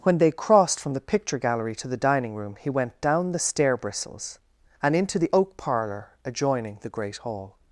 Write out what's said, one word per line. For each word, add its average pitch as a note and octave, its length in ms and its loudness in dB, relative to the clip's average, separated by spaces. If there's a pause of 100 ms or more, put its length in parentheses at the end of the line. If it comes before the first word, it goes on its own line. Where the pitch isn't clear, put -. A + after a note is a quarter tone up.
When F3+ 140 4
they D#3+ 140 6
crossed - 480 4
from C#3+ 140 -4
the C3+ 80 -4
picture - 360 -2
gallery A#2 380 -2
to - 120 -10
the B2+ 100 -4
dining C3 360 2
room, G#2 260 -8
he C#3+ 120 -6
went B2+ 300 -2
down F3 320 0
the F3 60 -4
stair C3+ 380 2
bristles, - 600 -10 (420)
and D3 140 2
into F#3+ 240 0
the E3 120 2
oak F#3+ 240 2
parlour A2 540 -4 (140)
adjoining A#2+ 580 -2
the A2+ 80 -10
great G2+ 260 -6
hall. G2+ 420 -10 (140)